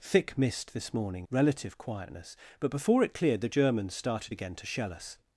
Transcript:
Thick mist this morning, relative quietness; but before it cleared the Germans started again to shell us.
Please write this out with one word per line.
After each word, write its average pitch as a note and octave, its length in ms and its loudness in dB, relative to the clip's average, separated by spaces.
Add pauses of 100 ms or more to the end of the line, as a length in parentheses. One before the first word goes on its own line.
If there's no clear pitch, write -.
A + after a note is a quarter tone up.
Thick - 340 2
mist - 360 0
this - 200 -6
morning, F#2+ 380 -2
relative C#3 460 2
quietness; F#2 580 -10 (260)
but C#3+ 100 0
before A3+ 320 4
it - 120 0
cleared B2 280 2
the B2 60 -2
Germans A#2+ 460 2
started A2+ 400 -4
again F#2 220 -8
to G#2+ 120 -14
shell G#2 260 -6
us. - 260 -14 (200)